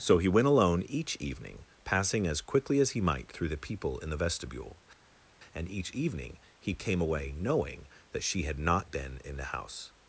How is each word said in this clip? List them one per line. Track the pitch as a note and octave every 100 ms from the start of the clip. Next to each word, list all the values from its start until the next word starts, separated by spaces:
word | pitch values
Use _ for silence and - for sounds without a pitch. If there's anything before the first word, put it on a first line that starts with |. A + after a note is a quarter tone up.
So | - F2+
he | F2+
went | G#2 C#3
alone | C#3+ F#2 F2 -
each | C#3+ D#3+ -
evening, | C#2 - - - - -
passing | - F#2+ G2 A2+
as | F2+ D2+
quickly | - C3+ - C#3+
as | C3
he | A#2+
might | F#2 C2+ -
through | - E2
the |
people | D2 - G#2+ C#2+ C2
in | D#2+
the | D2+
vestibule; | E2+ - B1 A#1+ A#1 - _ - _ - - _ -
and | D#2+ F2
each | G2 -
evening | B2 D#3+ E2 B1 - - _
he | -
came | - - F2+
away | E2 D#2 C#2
knowing | C#2+ G#2 D3+ C#2+ - - - _
that | -
she | - F#2+
had | E2 C#2
not | D#2 F2+ -
been | C#2 C2 C2
in | C#2+ C#2
the |
house. | C2+ C2+ - - - -